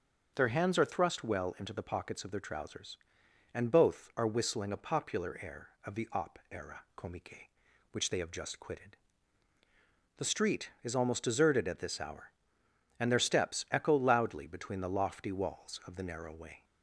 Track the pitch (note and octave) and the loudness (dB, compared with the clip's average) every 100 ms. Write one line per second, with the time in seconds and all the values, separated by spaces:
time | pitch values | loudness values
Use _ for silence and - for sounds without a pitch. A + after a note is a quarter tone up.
0 | _ _ _ - B2 C#3 F#3 F3 C#3+ - | _ _ _ 2 2 4 4 4 4 4
1 | F3+ - A#2 G2 F2+ - G2+ G#2+ - G2+ | 2 2 0 0 0 -4 -8 -8 -4 -4
2 | - G#2 G2 G2 - D2+ D2 - - - | -4 -8 -6 -8 -6 -8 -8 -12 -16 -18
3 | _ _ _ _ _ A#2+ A#2+ E3 A#2+ - | _ _ _ _ _ -2 4 8 8 4
4 | - - A2+ A2+ A2 A#2 G2+ G2+ - D#3 | -10 -2 0 2 0 -2 -4 -6 -2 -2
5 | - G2+ E2+ - F2 C#2+ - _ - G#2 | -2 -4 -4 -8 -10 -12 -16 _ -8 -6
6 | A2+ G2 D#2+ - _ F2+ C#2+ - - - | -2 -4 -4 -12 _ -12 -12 -16 -18 -12
7 | F#2 E2+ - - - _ _ _ _ G#2+ | -10 -10 -14 -20 -20 _ _ _ _ -6
8 | - F#2+ E2+ F2+ D#2+ - - F2+ G2+ - | -2 -2 -4 -8 -10 -12 -12 -12 -12 -20
9 | _ _ _ _ _ _ _ _ _ _ | _ _ _ _ _ _ _ _ _ _
10 | _ - C3+ - G#3+ C3 - - A#2+ C3 | _ -6 -4 2 2 0 -6 -10 -2 0
11 | B2 A#2+ - A2+ D#3 B2+ F2+ E2+ F2 - | 2 2 0 4 6 6 2 -4 -6 -6
12 | D2+ D2+ - _ _ _ _ _ _ _ | -8 -10 -16 _ _ _ _ _ _ _
13 | A#2+ A#2+ - D3+ G2 - - C3+ - D3 | 4 4 6 4 2 -2 0 0 4 4
14 | B2+ A#2 A2+ D2+ D2 F2+ - G2 F#2 G2 | 6 4 4 -4 -12 -12 -6 -4 -2 0
15 | F#2+ - G#2 F#2+ F2+ - - - - F2+ | 0 -2 -6 -2 -2 -2 -14 -14 -12 -8
16 | F#2 E2 D#2+ D#2+ D#2+ - _ _ | -8 -8 -10 -12 -14 -16 _ _